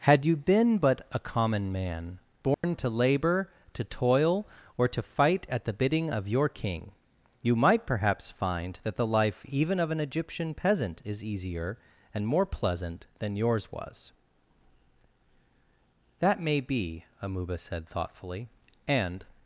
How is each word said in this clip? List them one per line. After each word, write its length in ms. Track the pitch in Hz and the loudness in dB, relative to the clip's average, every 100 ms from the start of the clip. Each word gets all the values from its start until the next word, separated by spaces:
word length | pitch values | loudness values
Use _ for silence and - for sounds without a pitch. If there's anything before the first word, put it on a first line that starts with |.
Had 240 | - 143 | 6 6
you 100 | 151 | 6
been 440 | 160 143 202 233 214 | 2 4 6 6 4
but 280 | 147 131 - | 4 2 -2
a 80 | - | -8
common 520 | - 120 113 104 98 | -2 0 2 2 0
man, 460 | 95 92 82 85 92 _ _ | -2 -2 -4 -8 -12 _ _
born 340 | 135 143 175 165 | -2 0 -2 -2
to 120 | 127 | -2
labor, 600 | 113 127 139 160 185 190 _ - | 2 2 4 2 0 -4 _ -14
to 100 | - | -8
toil, 640 | 110 - 123 131 160 190 214 - - | -8 -2 2 4 4 0 -4 -18 -14
or 120 | - 123 | -2 0
to 160 | - | 0
fight 420 | - - 147 185 - | -4 2 4 2 -2
at 180 | 123 | -6
the 80 | - | -4
bidding 360 | 104 131 156 160 | 0 0 0 0
of 180 | 117 98 | -4 0
your 220 | 120 147 | 0 0
king, 400 | - 104 85 82 _ _ _ _ _ | -2 -4 -4 -10 _ _ _ _ _
you 120 | 117 | 0
might 300 | 117 139 226 | 4 4 4
perhaps 460 | - 117 104 98 - | 0 0 2 0 -6
find 480 | - 92 87 87 90 | -4 -2 -2 -4 -6
that 140 | 110 101 | -8 -2
the 80 | |
life 400 | 113 110 107 - | 0 2 2 -2
even 340 | - 139 156 185 | -6 -2 0 0
of 120 | 160 | -2
an 80 | 156 | -2
Egyptian 560 | 147 156 160 - 160 | -4 -6 -6 -6 -6
peasant 480 | 156 180 208 101 78 | -2 0 0 -2 -6
is 180 | 107 101 | -8 -6
easier 540 | 107 101 92 85 85 113 _ _ _ | -6 -6 -4 -4 -4 -8 _ _ _
and 100 | 107 | -6
more 220 | 107 156 196 | -2 0 -2
pleasant 580 | - 95 87 87 82 - _ | 0 -2 -2 -6 -8 -16 _
than 160 | 107 | -6
yours 360 | 101 113 113 - | 0 0 0 -4
was." 400 | - - - - _ _ _ _ _ _ _ _ _ _ _ _ _ _ _ _ _ _ _ _ _ | -12 -12 -14 -16 _ _ _ _ _ _ _ _ _ _ _ _ _ _ _ _ _ _ _ _ _
"That 220 | 180 208 | 0 2
may 220 | 160 147 | 0 0
be," 440 | 127 131 87 82 - _ | 0 -2 -2 -6 -14 _
Amuba 380 | 98 95 90 87 | -6 -4 -4 -6
said 280 | - 85 80 | -6 -8 -6
thoughtfully, 600 | 90 82 - 90 90 120 _ _ _ - | -6 -6 -8 -10 -10 -12 _ _ _ -2
"and 360 | 135 92 92 - - | 0 0 -6 -14 -20